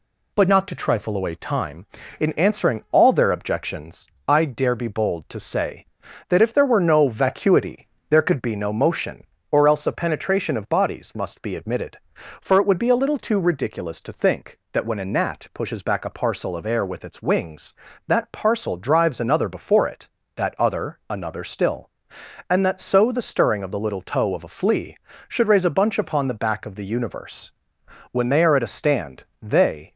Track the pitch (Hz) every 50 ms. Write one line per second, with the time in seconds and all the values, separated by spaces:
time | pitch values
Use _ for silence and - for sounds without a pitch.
0 | _ _ _ _ _ _ _ - 202 170 196 196 190 - 151 - - - 127 107
1 | - 113 104 98 92 87 82 - - - 147 135 95 76 73 82 98 _ - -
2 | - - - - 156 156 - - 170 208 208 - - 156 117 110 - _ - 147
3 | 220 262 208 156 120 98 98 90 - - 90 82 - - 98 80 76 82 - -
4 | - _ _ _ _ - 143 156 165 147 113 - 131 123 123 110 120 117 101 113
5 | 107 101 87 82 78 _ - 107 - - - 110 87 76 - - - _ _ _
6 | _ - - - - _ 175 180 220 226 - 285 285 254 247 202 175 170 151 156
7 | 147 127 113 107 135 - - - - 196 185 143 104 85 64 - _ _ _ _
8 | _ _ 151 156 156 - 165 127 - 120 107 101 104 104 104 110 135 160 160 -
9 | - 95 67 - - _ _ _ _ _ - 147 147 147 151 147 - 151 127 -
10 | 170 170 160 143 - - 190 190 - - 143 113 101 _ 156 185 196 131 85 62
11 | - - _ 110 101 92 - _ - 104 92 82 78 107 120 117 92 73 - -
12 | _ _ _ - - - - - _ - 190 190 202 202 190 175 233 240 247 254
13 | 269 269 302 - - - 220 202 165 175 160 - 123 104 - 110 92 85 85 -
14 | _ - 95 _ - 190 143 73 - - - _ _ _ - 135 - 113 110 101
15 | 95 95 107 160 185 110 76 - - - _ - 117 - 120 101 - 110 104 98
16 | - 101 _ - - 117 104 - - 101 87 85 82 107 117 117 101 92 90 87
17 | - 87 - - 110 120 202 165 92 82 78 73 - - _ _ - - - -
18 | _ - 160 214 - _ - - - 214 233 - - 113 90 90 98 123 151 165
19 | 165 165 123 - 117 117 143 165 120 95 87 85 - - 202 214 143 65 - _
20 | - _ _ _ _ _ _ - 104 95 - - 117 113 92 82 90 143 165 _
21 | _ _ 107 98 87 80 - 90 90 - - - 180 139 80 65 - _ _ _
22 | _ _ - - - - - - - _ 180 196 190 185 185 - - - - 196
23 | 214 247 226 254 - - - - 160 127 110 101 98 92 98 101 107 107 98 92
24 | - - - 135 117 101 92 85 85 85 - - - 208 226 127 82 73 - _
25 | _ _ - - - _ - - 226 196 208 196 170 175 139 190 202 220 - -
26 | 175 - - 147 135 131 120 104 117 110 107 - - 110 92 101 101 95 110 123
27 | 120 104 - - - - - - - - _ _ _ _ _ _ _ - - -
28 | - - - 123 120 123 135 156 170 165 147 135 120 104 - - - 147 143 110
29 | 80 69 64 - - _ _ _ 110 107 123 170 185 104 80 76 78 - _